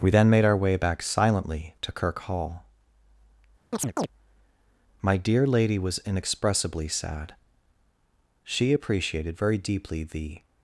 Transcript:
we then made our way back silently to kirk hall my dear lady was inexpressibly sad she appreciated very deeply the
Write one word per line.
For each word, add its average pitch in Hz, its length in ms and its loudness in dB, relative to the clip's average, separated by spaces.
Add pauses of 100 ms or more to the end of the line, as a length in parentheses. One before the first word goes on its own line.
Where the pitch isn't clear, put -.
we - 80 4
then 107 220 8
made 110 160 6
our 104 100 6
way 95 220 2
back 85 240 -2
silently 90 800 0
to - 100 -8
kirk - 280 -4
hall 85 460 -6 (2250)
my 98 140 2
dear 110 320 2
lady 113 320 2
was 92 200 -4
inexpressibly 92 880 -2
sad 78 460 -8 (1080)
she 139 300 0
appreciated 85 680 -2
very 107 200 0
deeply 95 440 -4
the 78 400 -10 (220)